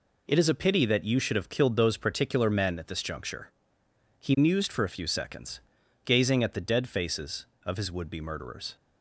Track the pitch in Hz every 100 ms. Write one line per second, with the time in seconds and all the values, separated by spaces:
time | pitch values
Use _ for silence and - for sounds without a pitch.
0 | _ _ - 151 160 139 190 196 113 104
1 | 98 127 - 104 - - 135 113 113 107
2 | 110 - 139 131 110 104 95 82 82 90
3 | - 73 - 65 - _ _ _ _ _
4 | _ _ - 135 151 190 202 - 98 -
5 | 82 - 65 - 62 - _ _ _ _
6 | - 123 127 131 113 - 87 117 127 98
7 | 87 - 71 - - _ 95 92 92 87
8 | 80 82 80 78 65 - - - _ _